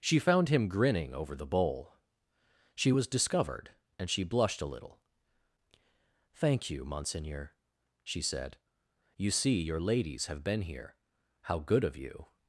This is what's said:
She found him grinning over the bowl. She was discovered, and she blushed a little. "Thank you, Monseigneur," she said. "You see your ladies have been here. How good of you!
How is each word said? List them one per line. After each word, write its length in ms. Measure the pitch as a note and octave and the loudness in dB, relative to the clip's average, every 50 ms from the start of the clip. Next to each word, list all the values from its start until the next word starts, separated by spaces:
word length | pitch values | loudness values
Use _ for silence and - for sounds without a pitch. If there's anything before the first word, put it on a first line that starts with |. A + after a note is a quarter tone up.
She 180 | - - E3 C#3+ | 2 4 4 4
found 300 | - F3+ F3+ F#3 F3 C3+ | 6 6 6 6 6 6
him 180 | D3+ C3 A2 | 4 4 4
grinning 460 | F#2+ F2+ G2 A#2+ C#3 A2+ F2 D#2 B1+ B1+ | 2 2 4 4 4 4 2 -2 -2 -6
over 220 | C#2 D#2+ - C#2+ | -6 -6 -6 -6
the 100 | C#2 D#2 | -8 -4
bowl. 480 | C#2 E2+ F#2 F#2 D2+ C2+ C2 C2 - - _ _ _ _ _ _ _ _ _ _ _ _ _ _ _ _ | 2 4 4 4 4 2 -4 -10 -14 -20 _ _ _ _ _ _ _ _ _ _ _ _ _ _ _ _
She 160 | - - C3+ | 0 2 4
was 160 | B2+ C3+ B2 | 4 4 2
discovered, 680 | - - B2 - - - F3+ - - B1 - - - - _ _ _ _ - | 0 0 -2 0 2 2 0 0 0 -4 -10 -12 -18 -20 _ _ _ _ -8
and 100 | F#2+ F2+ | -6 -4
she 140 | - - F#2+ | -2 -4 -2
blushed 380 | E2+ A2+ A#2+ A2+ G2+ - - | 0 2 2 2 2 0 -4
a 40 | - | -6
little. 360 | D2 C2+ B1 - - - _ _ _ _ _ _ _ _ _ _ _ _ _ _ _ _ _ _ _ _ _ _ _ _ _ _ _ _ | -8 -8 -10 -14 -16 -20 _ _ _ _ _ _ _ _ _ _ _ _ _ _ _ _ _ _ _ _ _ _ _ _ _ _ _ _
"Thank 360 | - - D3+ C#3 B2 - - | 0 2 2 2 2 0 -6
you, 160 | D#2 C2+ C2 | -8 -6 -6
Monseigneur," 680 | C#2+ C#2+ D2 D2 - - E2 D2+ D2+ D2 C#2+ C#2+ C#2+ _ _ _ _ _ _ _ _ _ _ _ | -6 -6 -6 -6 -6 -6 -6 -6 -6 -8 -8 -10 -12 _ _ _ _ _ _ _ _ _ _ _
she 180 | - - F2 | -8 -6 -4
said. 360 | D#2 - - C2 C2 - - _ _ _ _ _ _ _ _ _ _ _ _ | -4 -4 -4 -4 -8 -8 -12 _ _ _ _ _ _ _ _ _ _ _ _
"You 120 | - F#2+ G2+ | -4 -2 0
see 320 | - - - C3+ B2+ F2+ | 0 2 2 2 2 2
your 180 | E2 D#2+ D#2+ D#2+ | 0 -2 -2 -2
ladies 480 | E2+ G2+ A2+ B2 G2+ D#2 C2+ - - | 0 0 0 0 0 -2 -6 -8 -6
have 140 | - D2+ C#2+ | -6 -6 -6
been 200 | D2 F#2+ G#2 A2 | -4 -2 -2 -2
here. 340 | F#2 E2 C#2+ B1+ - - _ _ _ _ _ _ _ _ _ _ | -4 -6 -8 -10 -12 -16 _ _ _ _ _ _ _ _ _ _
How 180 | _ - F2+ D#2+ | _ -2 -2 -2
good 240 | D#2 - G2+ B2 A2+ | 2 2 2 4 4
of 140 | D2+ C#2+ | 0 -4
you! 300 | D#2 C2+ C2 - E2 E2+ _ _ _ _ | -6 -12 -12 -12 -14 -18 _ _ _ _